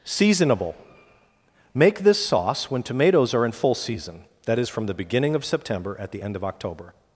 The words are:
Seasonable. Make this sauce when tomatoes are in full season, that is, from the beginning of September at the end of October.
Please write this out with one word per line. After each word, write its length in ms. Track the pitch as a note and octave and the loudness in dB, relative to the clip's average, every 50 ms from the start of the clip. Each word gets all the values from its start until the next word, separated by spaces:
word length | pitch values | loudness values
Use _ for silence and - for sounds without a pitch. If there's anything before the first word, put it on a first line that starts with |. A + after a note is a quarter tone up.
| _ | _
Seasonable. 720 | - - - - G#3 G#3 F3 F3+ C#3+ A#2 F2+ F#2 E2 - - - - - - - _ _ _ _ _ _ _ _ _ _ _ _ _ _ | -8 0 2 4 4 6 4 4 2 2 2 0 -8 -8 -12 -20 -20 -20 -20 -20 _ _ _ _ _ _ _ _ _ _ _ _ _ _
Make 260 | B2+ D3+ G3+ G#3 - | 4 4 4 4 4
this 240 | F#3+ G#3 G3+ G#3 | 4 4 4 4
sauce 500 | - - - G2 F2 G2+ C#3 - - - | 0 0 0 0 2 0 -2 -4 -6 -4
when 120 | C3+ B2 A#2+ | -4 -4 -4
tomatoes 500 | - A#2+ C3 D3 F3+ F#3 D#3 B2+ A#2 - | -4 0 2 4 4 6 4 4 4 2
are 120 | A#2 A#2+ | 0 0
in 60 | A#2 | 0
full 240 | A2+ - - C3+ A#2+ | -2 0 0 0 0
season, 460 | - - - A#2 G#2+ - F2 E2 F2+ - _ _ _ _ | 0 -4 -6 -6 -8 -8 -14 -16 -18 -20 _ _ _ _
that 120 | - A2+ | -2 0
is, 120 | A#2+ B2 - | 0 -2 -4
from 160 | - A#2 A2 | -4 -6 -4
the 80 | G#2 F#2+ | -4 -6
beginning 420 | F2+ F#2+ E2 A2+ B2 C#3 D3 D#3 | -6 -6 -2 0 0 0 0 -2
of 100 | D3 C#3 | -2 -2
September 500 | - - D#3+ - - A2 F#3 - G2 G2+ - | -4 -4 -4 -4 -4 -6 -4 -4 -8 -10 -10
at 120 | G2+ F#2+ | -12 -12
the 120 | - G2 | -10 -8
end 140 | G2 G#2 G2+ | -8 -8 -6
of 100 | F#2 F#2+ | -4 -6
October. 480 | F#2+ - - - G2 E2 D#2+ F2 F2 _ _ _ _ _ | -6 -8 -6 -10 -10 -10 -10 -16 -20 _ _ _ _ _